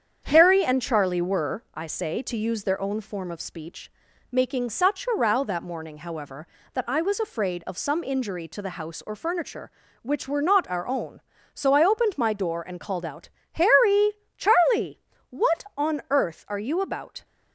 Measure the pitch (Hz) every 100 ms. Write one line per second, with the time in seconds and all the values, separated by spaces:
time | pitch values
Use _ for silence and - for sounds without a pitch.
0 | _ _ - 302 359 381 285 254 - 220
1 | 185 180 175 190 147 196 _ - 160 -
2 | 160 185 - 220 220 226 196 190 196 214
3 | 202 202 180 170 - 165 156 - - _
4 | _ _ _ 247 254 254 247 - 359 415
5 | - 415 226 233 240 175 175 170 160 151
6 | 170 160 143 139 170 _ _ 262 - 277
7 | 339 403 440 - 196 175 - 180 - 320
8 | 294 269 208 180 165 - 190 170 160 -
9 | - 214 330 359 - 151 127 _ _ _
10 | 233 285 - 285 311 403 - 180 - 254
11 | 156 98 _ _ _ - 277 277 339 440
12 | 453 - 226 202 180 165 165 175 - 185
13 | 160 151 - _ _ - 381 554 440 403
14 | 415 - _ _ - 587 640 427 175 -
15 | _ _ _ 254 466 659 - - 302 302
16 | - 277 180 - - 202 220 339 370 151
17 | 143 - _ _ _